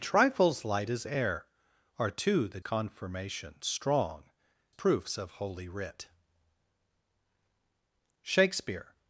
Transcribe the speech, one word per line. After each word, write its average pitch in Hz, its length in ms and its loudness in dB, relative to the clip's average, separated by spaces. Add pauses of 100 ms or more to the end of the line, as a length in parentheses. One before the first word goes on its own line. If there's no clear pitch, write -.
"Trifles 196 640 4
light 104 240 0
as 120 160 -4
air, 110 400 -2 (540)
Are 113 100 2
to 156 380 2
the - 120 -10
confirmation 95 1000 -6
strong 95 680 -2 (400)
Proofs - 480 0
of 95 140 -8
holy 92 360 -8
writ." 90 420 -10 (2000)
SHAKESPEARE. - 720 0 (160)